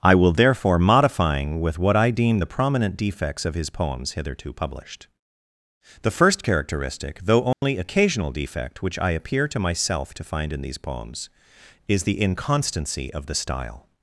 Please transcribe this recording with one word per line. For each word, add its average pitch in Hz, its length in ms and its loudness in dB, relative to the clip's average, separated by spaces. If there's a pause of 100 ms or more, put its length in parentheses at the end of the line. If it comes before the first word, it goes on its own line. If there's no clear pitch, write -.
I 92 120 8
will 90 160 8
therefore 107 480 4
modifying 82 800 4
with 80 160 -2
what 95 180 2
I 113 140 4
deem 117 300 2
the 87 100 0
prominent 127 480 0
defects 92 500 -4
of 78 100 -2
his 80 140 -4
poems 67 440 -6
hitherto 71 400 -8
published. - 540 -10 (960)
The 113 80 2
first 185 320 4
characteristic, 71 800 -4
though 113 200 4
only 127 340 -2
occasional 117 540 0
defect, 67 500 -8
which 92 180 -4
I 87 120 0
appear 135 380 -2
to 135 100 -4
myself 85 560 -2
to - 80 -12
find 78 300 -4
in 71 80 -6
these 65 160 -8
poems 60 520 -10 (600)
is 101 140 2
the 101 180 -2
inconstancy 92 960 -2
of 73 100 -6
the 78 80 -8
style. 65 560 -8 (140)